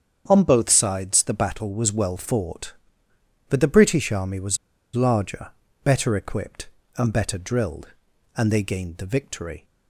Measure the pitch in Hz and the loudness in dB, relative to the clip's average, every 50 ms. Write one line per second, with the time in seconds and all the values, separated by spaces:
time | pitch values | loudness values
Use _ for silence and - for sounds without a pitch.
0 | _ _ _ _ _ - 196 196 180 151 135 117 110 - - - - 101 95 95 | _ _ _ _ _ 4 6 6 8 6 4 4 4 4 2 2 2 0 -2 -4
1 | 95 95 - - - - 110 - 110 95 - - 113 104 98 107 117 107 104 110 | -4 0 0 0 0 0 -2 -2 -2 -2 -2 -6 -8 -8 -4 -2 -2 0 0 0
2 | 104 90 92 90 - - 127 113 90 82 - - - - - _ _ _ _ _ | 0 -2 -2 -6 -4 -2 -2 -2 -2 -4 -10 -12 -14 -16 -16 _ _ _ _ _
3 | _ _ _ _ _ _ _ _ _ _ 156 131 165 143 - 214 208 208 - 151 | _ _ _ _ _ _ _ _ _ _ 0 0 0 6 6 6 6 6 4 -2
4 | - - 110 98 95 95 98 95 95 101 101 - _ _ _ _ _ _ - 120 | -2 -2 -4 -4 -4 -6 -6 -8 -6 -6 -6 -6 _ _ _ _ _ _ -2 0
5 | 127 123 120 107 95 - - - - - _ _ _ _ _ _ _ 143 135 - | 2 2 2 0 0 -4 -10 -14 -14 -18 _ _ _ _ _ _ _ 2 2 2
6 | - 123 107 95 - - - 107 - - _ - - - _ _ _ _ _ - | 2 0 -2 -2 -4 -4 -6 -6 -6 -8 _ -16 -16 -16 _ _ _ _ _ -2
7 | 120 117 107 117 101 - - 90 90 - 123 123 110 85 69 - - - _ _ | -2 0 0 0 -2 -2 -6 -8 -6 -4 -2 -2 -2 -2 -6 -10 -16 -20 _ _
8 | _ _ _ _ _ _ _ - 117 107 107 107 98 - 98 92 92 85 82 - | _ _ _ _ _ _ _ 0 0 2 2 0 0 -2 -6 -6 -6 -10 -10 -10
9 | 98 92 123 139 - _ - - 87 82 78 - _ _ _ _ _ | -8 -4 -4 -4 -4 _ -14 -12 -10 -12 -12 -14 _ _ _ _ _